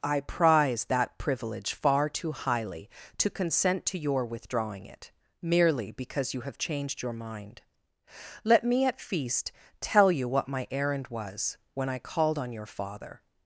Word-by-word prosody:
"I 145 0 +1
prize 150 -6 +4
that 125 -1 0
privilege 120 -6 -3
far 145 +1 +3
too 155 +2 -3
highly 115 - -3 0.3
to 205 - +4
consent 185 0 +1
to 185 - 0
your 140 -4 0
withdrawing 115 -3 -5
it, - - -17 0.3
merely 165 - +3
because 130 +1 -4
you 130 - -5
have 140 +2 -9
changed 140 -4 -3
your 120 -1 -3
mind. 110 -3 -10 0.8
Let 230 +1 +6
me 245 +2 +3
at 260 - 0
feast 135 -9 -2 0.3
tell 200 -2 +6
you 135 -8 -1
what 135 +2 0
my 130 -2 -4
errand 140 -1 -2
was, 105 -3 -4 0.2
when 135 0 -2
I 130 -1 -3
called 155 +4 0
on 125 -3 -5
your 105 -2 -9
father. 100 -1 -10
135 Hz, 160 wpm, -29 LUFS, 115-155 Hz, 0.8 s, Let